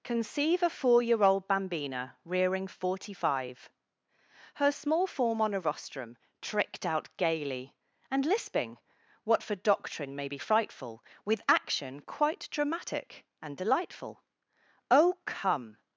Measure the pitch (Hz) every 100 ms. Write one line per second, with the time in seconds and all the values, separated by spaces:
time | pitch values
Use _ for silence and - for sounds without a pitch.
0 | - 233 220 - 302 349 349 - 254 240
1 | 233 226 196 196 190 196 190 165 143 127
2 | 127 - 165 185 185 190 190 - 180 190
3 | - 196 160 135 127 127 - _ _ _
4 | _ _ _ - - - 285 285 285 320
5 | 370 - 233 220 214 202 165 - - 143
6 | 117 120 _ _ - 208 - - 175 160
7 | - - 170 160 143 131 127 _ _ _
8 | _ 269 277 440 - 156 117 117 _ _
9 | _ _ 214 226 - 196 - 196 - -
10 | 139 139 143 139 - 220 214 - 123 113
11 | _ - - 214 - 320 - - 135 139
12 | - - 294 320 - - 294 339 - 135
13 | - - _ _ 156 143 190 285 349 -
14 | 120 107 _ _ _ _ _ _ _ 277
15 | 349 359 - - 190 147 113 107 _